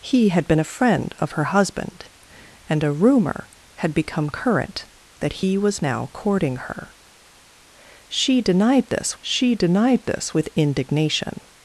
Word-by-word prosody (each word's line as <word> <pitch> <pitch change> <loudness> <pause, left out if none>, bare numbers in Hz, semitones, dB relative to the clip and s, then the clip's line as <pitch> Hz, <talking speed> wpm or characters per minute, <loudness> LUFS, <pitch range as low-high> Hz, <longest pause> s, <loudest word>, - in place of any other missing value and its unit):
He 240 -6 +3
had 175 -5 0
been 160 -2 +4
a 155 0 -3
friend 240 -7 +1
of - - -3
her 155 - -1
husband 195 -1 -1 0.6
and 155 -1 0
a 150 - +1
rumor 225 - +2 0.3
had 170 -3 -3
become 155 -1 -2
current - - -2 0.3
that 145 - -5
he 190 0 0
was 205 0 0
now - - -3
courting 190 -10 -1
her. 130 - -12 1.1
She 260 -3 +2
denied 220 +5 +3
this - - -2
she 250 -3 +1
denied 210 +5 +2
this - - -4
with 155 -1 -1
indignation. 145 0 0
185 Hz, 145 wpm, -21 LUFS, 155-220 Hz, 1.1 s, been